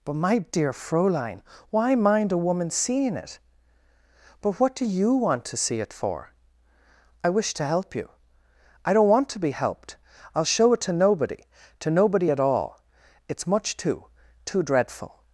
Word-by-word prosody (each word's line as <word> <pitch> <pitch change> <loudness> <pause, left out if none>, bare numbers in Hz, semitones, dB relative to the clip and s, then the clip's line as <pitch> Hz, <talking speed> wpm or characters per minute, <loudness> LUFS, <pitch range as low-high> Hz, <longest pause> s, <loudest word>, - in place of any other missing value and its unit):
"But 145 - -6
my 185 +10 +2
dear 155 -6 -1
Fräulein, 160 - -1 0.3
why 225 +4 +2
mind 210 -2 +3
a 180 - +2
woman 175 -1 -1
seeing 255 +6 0
it?" - - -11 1.0
"But 205 -2 -2
what 260 +1 +3
do 260 - -4
you 205 +3 +1
want 220 - +1
to 120 - -8
see 120 -1 0
it 105 - -7
for?" - - -6 0.9
"I 175 - +3
wish 210 +3 0
to 150 - -3
help 175 +5 -2
you." - - -7 0.7
"I 185 - +2
don't 215 0 +6
want 240 +7 +5
to 220 - -7
be 155 -6 -1
helped. - - -5 0.4
I'll 160 - +1
show 230 +8 +5
it 235 - +1
to 185 - -2
nobody 200 - +1 0.4
to 155 - -2
nobody 190 -1 +4
at 140 -1 0
all. 135 -1 0 0.5
It's - - -7
much - - 0
too - - -4 0.4
too 190 - 0
dreadful." 135 -6 -2
185 Hz, 170 wpm, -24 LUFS, 155-220 Hz, 1.0 s, don't